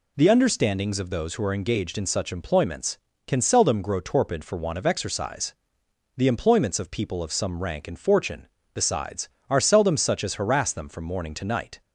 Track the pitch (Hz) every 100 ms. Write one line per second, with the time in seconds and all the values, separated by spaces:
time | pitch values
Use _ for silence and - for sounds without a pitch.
0 | _ - 165 240 254 - 117 95 101 98
1 | 90 90 80 - 101 98 98 113 87 -
2 | 95 101 92 90 - 185 117 69 - -
3 | _ _ - 131 - 247 185 107 101 95
4 | - 143 - 80 - 87 80 85 139 -
5 | 101 - 71 - - _ _ _ _ _
6 | _ - 131 117 220 233 110 - 92 -
7 | 104 90 82 - 95 85 92 76 80 85
8 | - 196 - 85 - _ _ - - 82
9 | - - - _ _ 135 - 214 202 147
10 | - 104 98 - 101 139 117 - 73 -
11 | 82 92 82 78 98 113 - - _